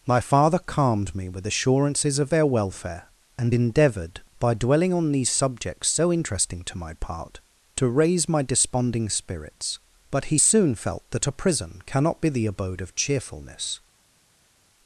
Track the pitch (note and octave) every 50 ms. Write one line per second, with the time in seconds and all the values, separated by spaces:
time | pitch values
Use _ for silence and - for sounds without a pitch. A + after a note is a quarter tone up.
0 | _ - B2 B2 - - C#3+ C#3 D3 E3 E3+ E3+ - - - D3+ C#3+ B2+ A2+ G#2
1 | G2+ F2 E2 F#2+ F#2 F#2 F2+ F#2+ F#2 G#2 - - - C3 C3 C3+ C#3+ C#3+ C#3 -
2 | - D3 C#3 C#3+ D3 C3+ E3+ D#3+ D#3 C#3+ B2+ A2+ G#2 F#2+ - - - F2+ E2+ F2
3 | - _ _ _ _ _ _ - A#2+ A#2+ A#2+ A#2+ A#2+ A#2 A2 D3+ D3+ C#3+ G#2+ G2
4 | E2 E2 - - - _ _ - B2+ A#2+ A#2 G#2 A#2+ A#2+ C#3+ D#3 F3+ F#3 F3+ F3
5 | E3 D3+ C#3+ C3+ B2 - - - C#3 C3+ B2 A2 - F#2+ - _ - - - -
6 | D#3+ F3 F3 E3+ D#3 - G#2+ F#2 - - F#2 F2 F2+ - - F#2 E2+ D#2+ - _
7 | - - E2+ E2 - - - - _ _ _ _ _ _ _ - C3+ B2 A#2 C#3+
8 | D#3+ E3 F#3 F3 - - D#3+ D3+ C3+ - C3 - - - - B2 B2 B2 A2+ A#2
9 | A2+ G#2 - - - - F#2+ D#2+ D2+ - _ _ - - - - _ _ _ _
10 | _ _ - C#3 - - D#3+ D3 - - - A3 G3 D3 A2+ - - G2+ E2+ -
11 | _ _ - A#2+ - C#3+ - - - G3 D#3+ - F#2+ E2 F2+ F#2 - - - C3+
12 | C#3+ E3 - _ - D#3+ C#3 B2 A2 G#2+ F#2+ - G2 F#2 F#2 F2+ F#2+ F2 _ -
13 | - - C#3+ B2 - - - D2+ C#2+ - B1 - - - - - _ _ _ _
14 | _ _ _ _ _ _ _ _ _ _ _ _ _ _ _ _ _